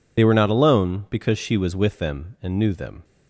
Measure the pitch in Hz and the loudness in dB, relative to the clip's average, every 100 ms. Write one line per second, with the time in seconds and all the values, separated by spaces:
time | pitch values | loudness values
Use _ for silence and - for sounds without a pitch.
0 | _ - 110 110 104 113 151 120 90 92 | _ 2 4 4 2 2 4 4 0 -4
1 | 101 113 - 107 - 110 92 92 104 - | -6 -6 -2 -4 -2 -2 -2 0 -2 -2
2 | 82 71 80 - 92 95 110 82 60 50 | -6 -6 -12 -12 -6 -2 -2 -4 -10 -14
3 | - _ | -20 _